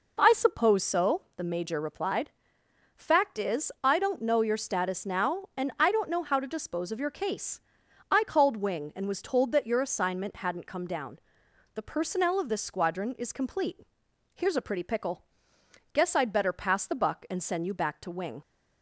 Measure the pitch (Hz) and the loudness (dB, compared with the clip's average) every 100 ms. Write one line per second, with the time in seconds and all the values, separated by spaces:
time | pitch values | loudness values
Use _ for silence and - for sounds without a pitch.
0 | _ - 415 466 453 - 226 196 - 180 | _ 4 6 8 4 4 6 6 4 2
1 | 185 339 _ - 175 175 170 156 151 - | 2 0 _ -8 -4 -4 -2 -4 -4 -4
2 | 175 185 294 _ _ _ _ _ _ _ | -2 -2 -6 _ _ _ _ _ _ _
3 | - 330 381 - 196 240 - - 262 330 | 2 2 2 -4 -2 -2 -4 -2 2 2
4 | 392 370 226 226 220 214 - 180 185 185 | 0 -2 0 2 2 -2 -2 -2 -2 -4
5 | 202 185 226 370 381 - 269 - 349 440 | -2 0 0 -2 -8 -4 -4 2 2 2
6 | - 339 320 269 262 311 - 175 180 220 | 0 -4 0 -2 -2 -8 -6 -6 -6 -4
7 | 285 - 392 - - - _ _ _ _ | -6 -4 -4 -4 -8 -12 _ _ _ _
8 | _ 415 427 311 277 220 202 170 147 185 | _ 0 4 4 4 4 -4 -4 -6 -6
9 | 196 196 - 247 262 294 226 240 269 - | -4 -4 0 2 4 2 2 -2 0 -2
10 | 185 185 196 - 180 170 - 180 180 165 | -2 -2 -6 -4 -6 -4 -8 -8 -4 -6
11 | 135 - _ _ _ _ _ - - 302 | -6 -12 _ _ _ _ _ -12 -4 -4
12 | 320 370 349 381 277 214 - 190 165 170 | -2 0 2 0 -2 -4 -4 0 0 0
13 | 214 - 240 - 262 - 302 - - _ | -6 -6 -8 -6 -4 -2 -4 -6 -20 _
14 | _ _ _ - 359 311 - 190 170 220 | _ _ _ -2 0 0 -2 -6 -4 -4
15 | 175 175 _ _ _ _ _ - _ - | -4 -8 _ _ _ _ _ -20 _ 0
16 | 339 320 247 202 196 180 196 196 - 262 | 2 2 2 2 0 -2 0 0 0 0
17 | 165 160 - 180 - 170 175 185 156 - | 0 0 -6 -6 -2 -2 -2 -2 -2 -4
18 | - 175 170 117 _ _ _ _ | -10 -8 -8 -10 _ _ _ _